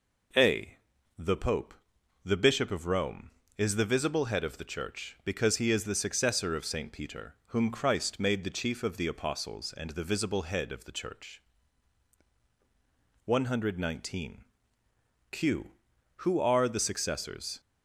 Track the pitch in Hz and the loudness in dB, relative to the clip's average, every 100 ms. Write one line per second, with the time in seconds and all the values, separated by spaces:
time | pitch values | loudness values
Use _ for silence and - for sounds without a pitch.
0 | _ _ _ 131 120 58 - - _ _ | _ _ _ 6 6 6 -4 -18 _ _
1 | _ - 85 90 123 90 - - _ _ | _ -6 0 2 2 0 -2 -18 _ _
2 | _ _ 92 95 131 135 120 90 87 92 | _ _ 0 4 6 4 -2 -2 0 0
3 | 71 50 - _ _ - 104 101 107 131 | 0 -6 -18 _ _ -2 0 2 2 2
4 | 156 156 123 98 80 - - - 58 - | 2 0 0 0 -2 -6 -8 -6 -6 -8
5 | - - - 98 110 - 117 110 101 98 | -14 -8 -6 2 2 4 4 2 2 -2
6 | 101 - 123 113 92 80 - 80 69 - | 0 2 2 2 0 -2 -4 -6 -6 -10
7 | 73 64 53 - _ 120 113 113 139 98 | -10 -10 -14 -18 _ 0 0 2 2 2
8 | - - 98 101 92 - 123 117 113 85 | -2 0 2 2 -2 -2 -4 -2 -4 0
9 | 82 76 78 71 65 53 - - 78 76 | -2 -2 -4 -4 -6 -8 -10 -8 -8 -8
10 | 82 104 107 98 80 95 64 67 - - | -2 0 0 -2 0 -2 -2 -8 -10 -12
11 | - - - - _ _ _ _ _ _ | -12 -14 -18 -20 _ _ _ _ _ _
12 | _ _ _ _ _ _ _ _ _ _ | _ _ _ _ _ _ _ _ _ _
13 | _ _ - 123 127 123 107 90 85 80 | _ _ 0 2 2 0 0 0 -2 -2
14 | - 92 73 50 - _ _ _ _ _ | -6 -6 -6 -10 -20 _ _ _ _ _
15 | _ _ _ - 160 87 - _ _ _ | _ _ _ -2 0 0 -4 _ _ _
16 | _ - 180 175 - 123 123 110 - 98 | _ -4 0 2 4 4 4 0 -2 -2
17 | - 76 - 50 - - _ _ | -4 -4 -6 -10 -10 -12 _ _